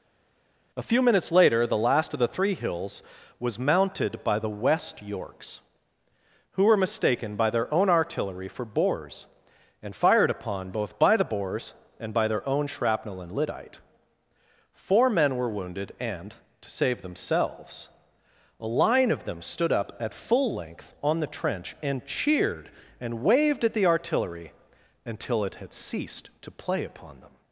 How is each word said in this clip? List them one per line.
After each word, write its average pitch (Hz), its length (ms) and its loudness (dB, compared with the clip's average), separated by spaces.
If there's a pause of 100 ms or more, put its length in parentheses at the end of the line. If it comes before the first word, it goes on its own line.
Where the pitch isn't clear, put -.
(760)
A 120 80 -6
few 247 200 4
minutes 220 280 4
later 135 360 6
the 110 100 2
last 131 380 2
of 131 40 -8
the 123 80 4
three 190 280 0
hills 101 480 -6 (360)
was 117 200 -2
mounted 143 640 0
by 107 160 2
the 110 100 -2
West 117 540 -2
Yorks, - 580 -10 (920)
who 190 100 2
were 214 140 6
mistaken 127 580 0
by 110 160 2
their 117 200 0
own 185 200 2
artillery 101 580 0
for - 160 -6
Boers, 110 640 -2 (560)
and 101 120 -8
fired 185 360 4
upon 95 400 -4
both 104 260 -4
by 185 180 6
the 196 100 2
Boers 101 500 -4 (240)
and 113 120 -6
by 110 160 2
their 107 220 0
own 143 160 2
shrapnel 110 560 -2
and 87 100 -10
lyddite. 104 500 -6 (920)
Four 240 380 2
men 151 240 2
were 123 140 0
wounded, 95 500 -4
and, 101 360 -6 (260)
to - 100 -16
save 127 320 0
themselves, 92 880 -4 (680)
a 113 80 -8
line 202 440 2
of 123 140 -4
them 85 180 -6
stood 165 300 -2
up 101 260 0
at 113 140 -4
full 240 420 0
length 82 480 -12
on 156 160 2
the 156 80 -2
trench - 560 -4
and 139 240 -2
cheered 135 640 -2 (280)
and 117 240 -6
waved 277 400 4
at 220 120 0
the 208 100 2
artillery 104 680 0 (520)
until 113 400 -2
it 98 100 -6
had - 180 -14
ceased - 580 -6 (100)
to - 80 -14
play 180 340 -4
upon 78 380 -14
them. - 120 -20 (200)